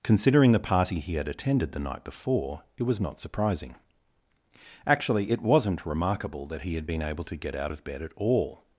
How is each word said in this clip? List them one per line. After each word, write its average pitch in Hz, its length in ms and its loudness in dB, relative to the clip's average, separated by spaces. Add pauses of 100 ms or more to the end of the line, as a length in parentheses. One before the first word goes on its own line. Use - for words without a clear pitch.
Considering 127 480 6
the 110 80 6
party 92 400 2
he 80 160 -4
had 73 120 -2
attended 117 440 0
the 76 80 -6
night 69 240 -6
before, 76 600 -4 (140)
it 123 60 -4
was 120 160 0
not 82 200 -4
surprising. 90 560 -4 (1120)
Actually, 113 440 2
it 117 120 0
wasn't 107 440 2
remarkable 80 600 -2
that 76 160 -8
he 85 140 -4
had 78 120 -4
been 80 160 -4
able 78 220 -4
to - 120 -8
get 73 200 -8
out 71 180 -4
of 76 140 -10
bed 69 160 -8
at 80 160 -10
all. 101 480 -2 (140)